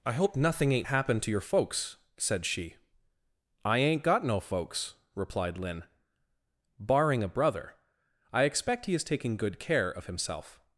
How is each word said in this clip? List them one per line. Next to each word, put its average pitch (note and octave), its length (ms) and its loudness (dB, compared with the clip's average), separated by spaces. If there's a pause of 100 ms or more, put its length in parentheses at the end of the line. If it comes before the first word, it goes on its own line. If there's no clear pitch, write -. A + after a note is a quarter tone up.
"I A#2+ 80 -2
hope D#3 220 0
nothing D3 360 2
ain't B2+ 160 0
happened C3+ 380 0
to A2+ 80 -2
your G2+ 100 0
folks?" - 560 0 (200)
said F#2 280 -2
she. E2+ 320 -6 (880)
"I A2 140 4
ain't D3+ 260 2
got F3+ 180 4
no A2 160 2
folks," - 560 -4 (180)
replied F#2 440 -4
Lin, F2+ 260 -6 (960)
"barring C3 420 4
a G2+ 60 0
brother. B2 480 0 (560)
I B2+ 120 4
expect A#3+ 420 0
he F#3 100 0
is D#3 80 -2
taking B2 320 -2
good G2+ 240 -2
care A#2+ 320 0
of - 160 -10
himself." - 540 -8 (160)